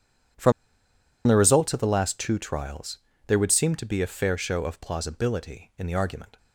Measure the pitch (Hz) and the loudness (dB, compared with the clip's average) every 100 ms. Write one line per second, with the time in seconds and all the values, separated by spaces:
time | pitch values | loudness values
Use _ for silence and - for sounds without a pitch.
0 | _ _ _ - 127 - _ _ _ _ | _ _ _ 0 2 2 _ _ _ _
1 | _ _ 120 107 101 139 160 - 107 101 | _ _ 4 6 6 4 2 -2 0 0
2 | 95 - - 107 - 76 71 71 - - | 0 -4 -4 -4 -4 -8 -8 -12 -14 -16
3 | _ _ - 107 101 - 160 160 110 101 | _ _ 0 2 4 2 0 -2 -4 -2
4 | 90 - 98 90 - 90 76 - - 85 | -4 -2 -2 -2 -2 -4 -4 -8 -8 -6
5 | 82 80 120 104 - - - - 87 90 | -6 -4 -2 -2 -8 -18 -20 -8 -4 -2
6 | 95 - - - _ | -2 -6 -16 -20 _